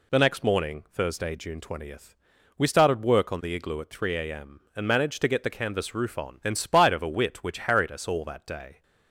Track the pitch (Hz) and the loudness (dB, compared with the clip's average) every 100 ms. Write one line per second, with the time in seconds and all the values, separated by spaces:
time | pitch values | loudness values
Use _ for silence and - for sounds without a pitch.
0 | _ 135 139 - 113 98 78 76 - - | _ 2 2 2 2 2 0 -8 -10 -4
1 | 87 - 82 80 85 82 - 78 73 69 | -2 -2 -6 -6 -10 -10 -10 -12 -12 -16
2 | - _ _ _ _ - 143 - 156 120 | -20 _ _ _ _ -2 2 6 6 4
3 | 110 113 - 87 85 87 82 76 78 - | 4 4 4 -4 -4 -6 -4 -6 -8 -6
4 | 98 85 78 76 69 71 _ - 104 120 | -2 -2 -4 -8 -12 -20 _ -6 2 2
5 | 147 - 139 127 117 - 110 95 - 110 | 2 0 0 0 -2 -4 -4 -4 -4 -4
6 | 120 - 69 65 107 107 - 165 165 85 | -4 -4 -10 -6 -4 -4 2 6 6 2
7 | 82 82 120 - 87 - - 117 76 71 | -2 0 -2 -2 -8 -6 2 2 2 -4
8 | - 85 76 69 - 76 67 - _ _ | -4 -4 -4 -12 -10 -12 -12 -20 _ _
9 | _ | _